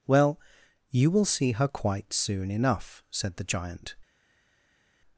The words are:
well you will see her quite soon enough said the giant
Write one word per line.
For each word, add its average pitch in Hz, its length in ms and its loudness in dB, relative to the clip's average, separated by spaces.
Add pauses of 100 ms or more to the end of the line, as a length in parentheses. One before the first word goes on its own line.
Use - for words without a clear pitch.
well 147 320 4 (500)
you 131 220 4
will 208 140 4
see 131 280 0
her 123 140 0
quite 104 480 -4
soon 98 360 -4
enough 110 640 -2
said - 240 -6
the 95 80 -10
giant 87 520 -8 (1200)